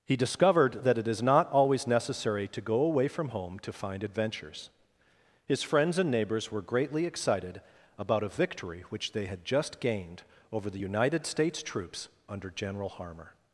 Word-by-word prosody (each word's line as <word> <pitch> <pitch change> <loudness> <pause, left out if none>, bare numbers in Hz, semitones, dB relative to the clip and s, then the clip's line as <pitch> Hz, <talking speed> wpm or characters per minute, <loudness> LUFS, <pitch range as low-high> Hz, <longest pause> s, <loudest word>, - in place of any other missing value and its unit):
He 135 - +2
discovered 130 - +4
that 125 -2 +5
it 115 0 -2
is 115 -1 -1
not 140 +7 +6
always 135 -3 +4
necessary 115 -4 0
to 120 - -8
go 110 +1 +1
away 145 -4 +3
from 160 0 -4
home 95 -5 -7
to - - -9
find 95 0 -8
adventures. 110 -5 -5 0.7
His 140 -2 0
friends 160 +4 +3
and 175 -7 +3
neighbors 110 -1 0
were 105 -1 -4
greatly 140 - 0
excited 95 - -2 0.4
about 110 -2 0
a 105 - -2
victory 90 - -3
which 110 - -4
they 105 -3 -3
had 95 -3 -10
just 145 +3 -1
gained 95 -9 -4 0.3
over 110 -2 -4
the 95 -1 -10
United 115 +12 0
States 155 0 0
troops - - -7 0.2
under 100 -2 -9
General 100 +1 -6
Harmer. 85 -3 -14
110 Hz, 175 wpm, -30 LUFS, 100-140 Hz, 0.7 s, not